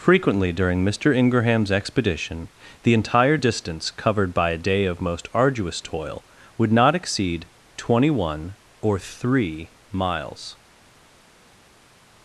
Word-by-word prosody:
Frequently 100 - +4
during 90 +1 0
Mister 105 +9 +2
Ingraham's 120 -4 +3
expedition 95 - -2 0.3
the 120 -1 +4
entire 120 +7 +4
distance 105 - -2
covered 100 -5 -1
by 85 -1 +1
a 80 0 -6
day 100 0 +2
of 90 0 -4
most 85 -1 -5
arduous 115 - 0
toil - - -9 0.3
would 115 -1 +1
not 120 +9 +6
exceed 85 - -3 0.3
twenty 120 - +1
one 80 +6 -9 0.2
or 105 -2 0
three 95 -6 -3 0.2
miles. 90 -8 -5
100 Hz, 120 wpm, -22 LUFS, 85-120 Hz, 0.3 s, not